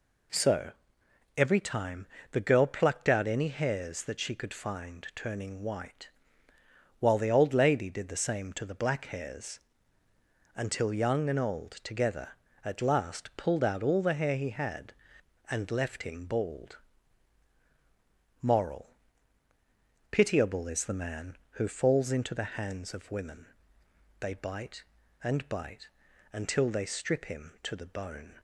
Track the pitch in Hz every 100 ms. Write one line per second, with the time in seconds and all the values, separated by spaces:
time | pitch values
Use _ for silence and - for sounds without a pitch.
0 | _ _ _ - - 92 - - _ _
1 | _ _ _ - 139 196 - 113 92 90
2 | 98 - - 123 101 127 143 - 160 -
3 | - 113 107 117 156 131 147 98 87 85
4 | - 110 - 110 101 - 107 95 87 87
5 | - - 120 104 95 95 107 101 90 _
6 | - _ _ _ _ _ _ - _ _
7 | 117 110 110 120 147 127 143 135 95 92
8 | 92 95 - 104 95 - 104 92 120 139
9 | - 92 73 67 - - _ _ _ _
10 | _ _ _ _ _ - 117 - 110 107
11 | 117 139 147 139 120 85 82 - - 107
12 | 120 76 62 - _ _ 107 98 127 143
13 | 87 - - - - 170 120 98 123 185
14 | 180 151 151 135 139 107 135 80 - -
15 | - - _ _ - 117 101 117 135 -
16 | 87 82 87 117 95 71 - - _ _
17 | _ _ _ _ _ _ _ _ _ _
18 | _ _ _ _ 123 113 87 69 - _
19 | _ _ _ _ _ _ _ _ _ _
20 | _ - 202 156 104 92 85 82 - 98
21 | 87 80 90 87 _ - 110 - 131 135
22 | 127 131 123 120 104 - 101 92 92 98
23 | - 104 87 78 87 _ _ _ _ _
24 | _ _ 101 95 98 98 127 - - _
25 | _ _ 120 139 135 95 80 - - _
26 | _ - - 107 104 - 127 107 98 -
27 | - 156 - 76 80 - - 98 87 104
28 | 95 73 80 -